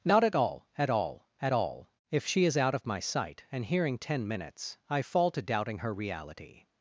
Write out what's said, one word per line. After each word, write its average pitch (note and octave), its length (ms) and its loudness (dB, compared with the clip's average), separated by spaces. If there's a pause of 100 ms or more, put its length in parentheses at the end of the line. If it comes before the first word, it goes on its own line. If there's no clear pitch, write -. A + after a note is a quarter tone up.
Not G#3 200 6
at A3 100 4
all, G#2+ 340 2 (100)
at C#3+ 120 2
all, A2 380 0 (120)
at C3+ 140 0
all! D#2 380 0 (220)
If C#3+ 160 0
she F#3 180 2
is D3 100 2
out C3+ 200 2
of - 100 -6
my G2+ 140 -2
sight F2+ 520 -6
and B2+ 140 -4
hearing D3+ 320 0
ten B2+ 300 -4
minutes, F#2 500 -8 (140)
I C#3+ 100 0
fall F3 300 2
to C#3 100 -4
doubting G#2+ 380 -2
her A2 160 -4
reality. D#2+ 720 -8 (140)